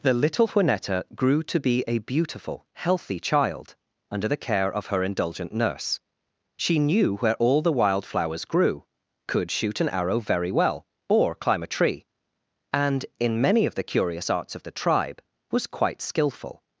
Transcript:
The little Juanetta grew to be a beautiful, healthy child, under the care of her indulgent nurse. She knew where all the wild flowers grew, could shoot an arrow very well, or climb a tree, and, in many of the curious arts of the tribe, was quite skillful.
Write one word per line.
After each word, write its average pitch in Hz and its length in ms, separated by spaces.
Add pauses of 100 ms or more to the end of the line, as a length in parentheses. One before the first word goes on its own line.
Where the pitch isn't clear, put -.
The 131 120
little 160 320
Juanetta 107 560 (120)
grew 139 280
to - 160
be 123 280
a 120 120
beautiful, - 720
healthy 170 460
child, 110 560 (340)
under 104 180
the 127 160
care 98 280
of 104 160
her 95 160
indulgent 92 500
nurse. 107 460 (580)
She 160 220
knew 147 380
where 113 180
all 131 260
the 165 100
wild 101 320
flowers 82 400
grew, 135 400 (440)
could 90 240
shoot - 280
an 165 100
arrow 92 300
very 92 320
well, 117 360 (200)
or 165 280
climb 98 260
a 85 60
tree, 127 400 (680)
and, 143 320 (140)
in 113 220
many 180 260
of 107 80
the 95 80
curious 90 480
arts 87 240
of - 80
the 82 80
tribe, 95 500 (300)
was 240 160
quite - 340
skillful. - 600 (180)